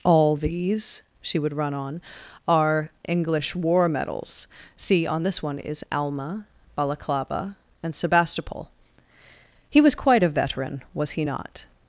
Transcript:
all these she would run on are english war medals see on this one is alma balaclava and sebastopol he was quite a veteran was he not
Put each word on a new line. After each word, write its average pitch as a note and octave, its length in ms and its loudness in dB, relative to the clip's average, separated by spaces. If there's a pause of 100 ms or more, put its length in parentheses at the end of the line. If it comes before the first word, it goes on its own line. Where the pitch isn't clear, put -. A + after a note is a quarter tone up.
all D#3 320 6
these F3 640 -2 (200)
she - 180 -4
would D3 160 -2
run D3 180 -2
on C#3 280 -8 (460)
are D#3 440 2 (160)
english D#3+ 480 0
war F3 320 2
medals - 600 -4 (280)
see E3+ 300 2
on D#3+ 180 -2
this F#3 200 -2
one C#3+ 160 -6
is - 320 -8
alma D3 540 -4 (300)
balaclava C#3+ 800 -4 (280)
and E3 120 -6
sebastopol - 720 0 (1000)
he D4 120 8
was D4 140 6
quite A#3+ 280 4
a F3 60 4
veteran C3+ 540 -4 (100)
was D3+ 180 -2
he D#3+ 120 -4
not - 440 -6 (220)